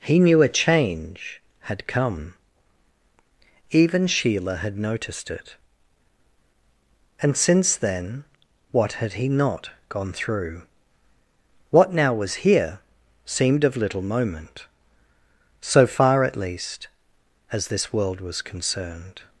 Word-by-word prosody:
He 155 Hz, +4 st, +3 dB
knew 165 Hz, -3 st, +7 dB
a -, -, +5 dB
change 115 Hz, -, 0 dB, 0.2 s
had -, -, -9 dB
come. 90 Hz, -10 st, -3 dB, 1.4 s
Even 170 Hz, +3 st, +4 dB
Sheila 100 Hz, -, 0 dB
had 100 Hz, +2 st, -7 dB
noticed 110 Hz, +2 st, -6 dB
it. -, -, -12 dB, 1.7 s
And 145 Hz, -2 st, +1 dB
since 180 Hz, +1 st, +5 dB
then 105 Hz, -, -5 dB, 0.5 s
what -, -, +1 dB
had 110 Hz, -3 st, -6 dB
he 125 Hz, +7 st, -3 dB
not 140 Hz, -3 st, -1 dB, 0.2 s
gone 95 Hz, -2 st, -6 dB
through? 90 Hz, -5 st, -6 dB, 1.1 s
What 185 Hz, 0 st, +6 dB
now 150 Hz, -6 st, +3 dB
was 100 Hz, -4 st, -4 dB
here -, -, +2 dB, 0.5 s
seemed 135 Hz, +3 st, +1 dB
of 135 Hz, -3 st, +2 dB
little 100 Hz, -4 st, -3 dB
moment, 100 Hz, -6 st, -5 dB, 1.0 s
so 135 Hz, -, +6 dB
far 130 Hz, +2 st, +3 dB
at 130 Hz, -, -2 dB
least 90 Hz, -3 st, -8 dB, 0.6 s
as -, -, -3 dB
this -, -, -4 dB
world 95 Hz, -3 st, -3 dB
was 90 Hz, -2 st, -6 dB
concerned. 90 Hz, 0 st, -7 dB
110 Hz, 115 wpm, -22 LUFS, 95-140 Hz, 1.7 s, knew